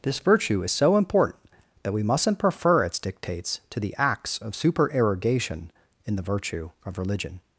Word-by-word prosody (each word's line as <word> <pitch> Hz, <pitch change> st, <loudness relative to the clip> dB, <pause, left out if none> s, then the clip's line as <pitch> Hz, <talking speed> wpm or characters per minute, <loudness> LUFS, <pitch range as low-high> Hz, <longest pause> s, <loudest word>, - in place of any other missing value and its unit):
This 135 Hz, 0 st, -2 dB
virtue 135 Hz, -, +3 dB
is 90 Hz, -, -2 dB
so 145 Hz, -, +5 dB
important, 205 Hz, -3 st, +2 dB, 0.4 s
that 100 Hz, -, -4 dB
we 105 Hz, +1 st, -1 dB
mustn't 150 Hz, -, +2 dB
prefer 175 Hz, -3 st, +3 dB
its -, -, -3 dB
dictates 90 Hz, -2 st, -6 dB
to -, -, -6 dB
the -, -, -5 dB
acts -, -, 0 dB
of 105 Hz, 0 st, -10 dB
supererogation 115 Hz, -, 0 dB, 0.4 s
in 105 Hz, -, -2 dB
the 95 Hz, -, -5 dB
virtue 90 Hz, -4 st, -5 dB, 0.2 s
of 95 Hz, -2 st, -10 dB
religion. 95 Hz, -1 st, -5 dB
105 Hz, 165 wpm, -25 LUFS, 95-150 Hz, 0.4 s, so